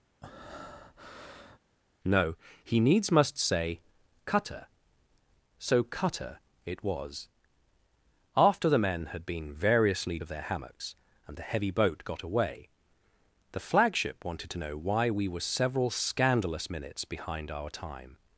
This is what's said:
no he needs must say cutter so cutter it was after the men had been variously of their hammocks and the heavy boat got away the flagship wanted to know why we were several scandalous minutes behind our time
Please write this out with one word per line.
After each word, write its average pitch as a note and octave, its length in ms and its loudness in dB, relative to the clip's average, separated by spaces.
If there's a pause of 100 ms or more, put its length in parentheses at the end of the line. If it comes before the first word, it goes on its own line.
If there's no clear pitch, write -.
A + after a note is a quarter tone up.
(2000)
no F2+ 300 4 (300)
he A#2 160 2
needs F3+ 320 4
must D3+ 260 4
say E2+ 420 -2 (460)
cutter - 400 -2 (960)
so B2 240 4
cutter - 560 -4 (260)
it F2+ 160 -6
was D2 460 -6 (1080)
after F3+ 320 6
the C#3 120 6
men F2 280 0
had E2 160 -8
been D#2 300 -6
variously G2 680 4
of D#2 80 -10
their D2+ 140 -6
hammocks - 520 -8 (320)
and D2 100 -12
the - 120 -12
heavy G2+ 220 0
boat F#2 340 2
got D#2+ 180 -6
away F2 460 -2 (800)
the - 80 -6
flagship - 640 2
wanted E2+ 280 -6
to F2 80 -6
know D2+ 180 -6
why G#2 320 0
we G2+ 180 0
were F2 140 -6
several B2+ 480 0
scandalous A#2 800 0
minutes D2 340 -8
behind D#2 480 -8
our D2+ 180 -8
time C2 500 -12 (200)